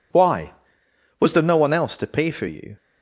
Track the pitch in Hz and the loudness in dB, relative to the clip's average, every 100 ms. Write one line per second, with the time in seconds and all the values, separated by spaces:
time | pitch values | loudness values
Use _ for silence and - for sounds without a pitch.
0 | _ 170 180 107 76 _ _ _ _ _ | _ 2 4 0 -8 _ _ _ _ _
1 | _ _ 160 175 160 165 143 165 143 - | _ _ 2 2 2 2 2 0 -2 -6
2 | 107 - 160 - 95 78 - 104 _ _ | -6 -4 -4 -6 -8 -10 -16 -20 _ _